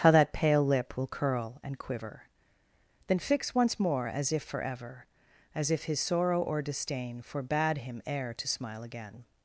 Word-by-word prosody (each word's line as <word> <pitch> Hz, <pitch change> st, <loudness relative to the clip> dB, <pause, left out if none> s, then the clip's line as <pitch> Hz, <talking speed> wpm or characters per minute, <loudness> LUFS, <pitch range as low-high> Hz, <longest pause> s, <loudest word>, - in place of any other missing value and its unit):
How 165 Hz, -, +11 dB
that 155 Hz, -2 st, +8 dB
pale 150 Hz, -2 st, +5 dB
lip 135 Hz, -3 st, +1 dB
will 130 Hz, +1 st, -2 dB
curl 125 Hz, -2 st, -2 dB
and 140 Hz, -1 st, -7 dB
quiver! 110 Hz, -4 st, -8 dB, 0.8 s
Then 185 Hz, -, +4 dB
fix 285 Hz, +9 st, 0 dB
once 245 Hz, -2 st, +4 dB
more 145 Hz, -, +1 dB
as 135 Hz, +5 st, -1 dB
if 155 Hz, -2 st, 0 dB
for -, -, -5 dB
ever; 125 Hz, -1 st, -8 dB, 0.5 s
As 155 Hz, +1 st, +1 dB
if 160 Hz, -, 0 dB
his 150 Hz, -4 st, 0 dB
sorrow 175 Hz, +3 st, +2 dB
or 150 Hz, -3 st, -1 dB
disdain 130 Hz, -4 st, -4 dB
Forbade 150 Hz, +4 st, 0 dB
him 120 Hz, -3 st, -8 dB
e'er 135 Hz, -5 st, -3 dB
to 115 Hz, -, -6 dB
smile 115 Hz, -4 st, -3 dB
again. 115 Hz, 0 st, -12 dB
140 Hz, 180 wpm, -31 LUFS, 125-155 Hz, 0.8 s, How